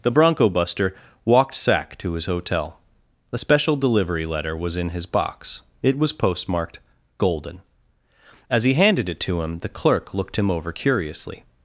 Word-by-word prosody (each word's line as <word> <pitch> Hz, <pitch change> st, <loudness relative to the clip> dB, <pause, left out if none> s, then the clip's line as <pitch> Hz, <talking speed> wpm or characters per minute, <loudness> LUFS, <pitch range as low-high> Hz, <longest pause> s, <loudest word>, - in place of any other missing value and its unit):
The 120 Hz, -, +2 dB
bronco 155 Hz, -4 st, +6 dB
buster 90 Hz, +2 st, 0 dB, 0.3 s
walked 130 Hz, +3 st, +5 dB
sack -, -, +1 dB
to 85 Hz, -, -4 dB
his 85 Hz, 0 st, -3 dB
hotel. 90 Hz, -1 st, -3 dB, 0.5 s
A -, -, -3 dB
special 150 Hz, +1 st, +3 dB
delivery 100 Hz, -11 st, +1 dB
letter 80 Hz, 0 st, -4 dB
was 85 Hz, +1 st, -4 dB
in 85 Hz, -1 st, -2 dB
his 85 Hz, 0 st, -6 dB
box. -, -, -3 dB, 0.2 s
It 135 Hz, +1 st, +3 dB
was 155 Hz, 0 st, +2 dB
postmarked 90 Hz, -, -2 dB, 0.4 s
Golden. -, -, -2 dB, 0.9 s
As 115 Hz, 0 st, +2 dB
he 130 Hz, +1 st, +5 dB
handed 190 Hz, -, +5 dB
it 85 Hz, -, -6 dB
to 85 Hz, -3 st, -1 dB
him 80 Hz, +1 st, -6 dB
the -, -, -7 dB
clerk -, -, 0 dB
looked 95 Hz, +2 st, -4 dB
him 100 Hz, -2 st, +2 dB
over 85 Hz, -1 st, -3 dB
curiously. 95 Hz, -, -2 dB
95 Hz, 165 wpm, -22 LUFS, 85-130 Hz, 0.9 s, bronco